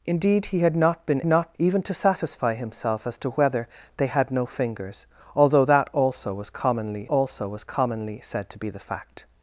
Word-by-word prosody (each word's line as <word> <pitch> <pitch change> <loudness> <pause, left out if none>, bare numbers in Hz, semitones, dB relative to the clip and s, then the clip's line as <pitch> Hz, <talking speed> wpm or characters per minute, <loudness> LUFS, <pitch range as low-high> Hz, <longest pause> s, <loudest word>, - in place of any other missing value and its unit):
Indeed, 200 +4 +2
he 185 -3 -1
had 170 -1 +3
not 165 +1 +2
been 145 -4 +1
not 165 0 +2
even 185 +4 +2
to 195 - -2
satisfy 160 - +1
himself 110 -1 -3
as 120 -1 -3
to 135 - -3
whether 130 -5 +1 0.3
they 140 - +1
had 130 +1 0
no 125 -1 0
fingers, 110 -7 -6 0.3
although 145 -2 +6
that 140 -1 +5
also 130 -7 0
was 100 +1 -4
commonly 110 -5 -3
also 135 -7 0
was 105 +1 -6
commonly 110 -5 -3
said 100 - -4
to - - -6
be 110 - -6
the 100 0 -12
fact. - - -10
130 Hz, 190 wpm, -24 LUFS, 110-160 Hz, 0.3 s, although